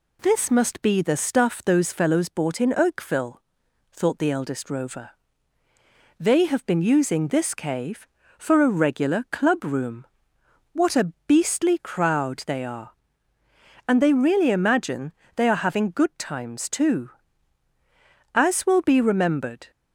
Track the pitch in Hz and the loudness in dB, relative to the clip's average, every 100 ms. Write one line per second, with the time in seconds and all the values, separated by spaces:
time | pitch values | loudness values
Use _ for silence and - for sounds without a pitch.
0 | _ _ 359 440 - 240 233 - 214 196 | _ _ 0 0 2 2 0 0 0 0
1 | 170 151 - 254 240 - - 180 175 - | 0 -2 0 0 0 -2 0 2 0 -2
2 | 165 165 175 - 160 - 254 - 349 - | 0 0 -2 -4 -4 -2 -2 2 0 -2
3 | - 139 120 - _ _ _ _ _ - | -6 -6 -6 -14 _ _ _ _ _ -4
4 | 170 - 151 135 131 135 - 135 127 131 | -4 0 -2 -2 -6 -10 -8 -8 -8 -12
5 | 117 _ _ _ _ _ _ _ _ _ | -16 _ _ _ _ _ _ _ _ _
6 | _ _ 175 285 349 269 - 170 180 285 | _ _ 2 2 2 0 0 0 4 2
7 | 277 160 156 294 320 - 156 127 127 220 | 2 -2 0 -2 -2 -6 -6 -6 -8 -12
8 | _ _ _ _ - 311 285 180 151 - | _ _ _ _ 0 2 2 2 0 0
9 | 139 180 - - 294 349 160 139 123 117 | -2 -2 -4 -2 0 0 -2 -4 -6 -10
10 | - _ _ _ _ _ _ 311 349 269 | -20 _ _ _ _ _ _ -2 0 2
11 | 180 _ - 294 349 - 339 349 - - | -2 _ 2 2 2 -2 0 -2 -4 -2
12 | 165 156 135 127 - 135 123 117 110 _ | 0 0 -2 -8 -8 -6 -6 -10 -14 _
13 | _ _ _ _ _ _ _ - - 247 | _ _ _ _ _ _ _ -12 0 4
14 | 294 269 277 392 302 190 196 247 - 123 | 4 4 4 4 2 2 2 0 -2 -8
15 | 143 _ _ - 240 202 190 208 208 170 | -10 _ _ -2 0 2 0 -2 -2 0
16 | 330 - - 139 120 117 - - 311 185 | -2 -2 -10 -10 -10 -10 -10 -2 0 0
17 | 123 _ _ _ _ _ _ _ _ _ | -4 _ _ _ _ _ _ _ _ _
18 | _ _ _ 233 311 359 - 370 339 262 | _ _ _ 0 0 0 2 2 4 2
19 | 226 196 175 151 123 117 - _ _ | 2 2 0 0 -4 -12 -20 _ _